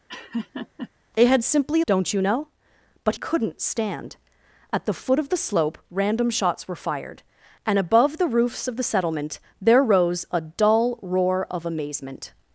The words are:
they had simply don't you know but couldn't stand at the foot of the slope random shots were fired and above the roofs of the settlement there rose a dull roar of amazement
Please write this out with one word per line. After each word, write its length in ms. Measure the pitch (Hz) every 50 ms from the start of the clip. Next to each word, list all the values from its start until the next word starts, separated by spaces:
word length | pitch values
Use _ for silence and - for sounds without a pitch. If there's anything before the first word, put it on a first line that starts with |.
| _ _ - - - - - 233 - _ _ 254 240 _ _ - 254 - _ _ _ _ _
they 120 | 226 233
had 180 | 240 262 254 220
simply 400 | - - 294 277 - 294 320 330
don't 260 | - 196 190 175 -
you 80 | - 196
know 280 | 190 190 220 277 302 _ _ _ _ _ _ _ _ _ _ _ _
but 120 | - -
couldn't 440 | - - - 320 320 226 180 - -
stand 580 | - - - - 220 208 170 135 - 156 - _ _ _ _ _ _ _ _ _ _ _
at 140 | - 185 _
the 80 | - 185
foot 240 | - - - 262
of 120 | 269 285 -
the 80 | 359
slope 420 | - - - 202 180 156 156 156 - _ _
random 400 | 175 185 196 202 220 220 240 240
shots 380 | 214 - 208 175 - - -
were 80 | - 180
fired 480 | - - 175 151 139 135 131 - - _ _ _ _ _ - - _ _
and 140 | 214 202 202
above 380 | 190 165 226 226 262 294 294
the 100 | - 359
roofs 400 | 294 226 240 240 240 - - -
of 80 | 262 233
the 80 | 226
settlement 560 | 247 - - 196 175 165 160 151 147 156 - - _ _ _ _
there 240 | 185 220 233 254 277
rose 400 | 220 208 185 175 175 175 175 - _
a 80 | - 170
dull 580 | 160 156 - - 208 214 220 226 233 247 240 -
roar 460 | - 180 180 185 180 180 185 185 185 -
of 160 | 185 170 165
amazement 680 | 170 170 151 147 147 143 - 135 135 135 - - - _ _ _ _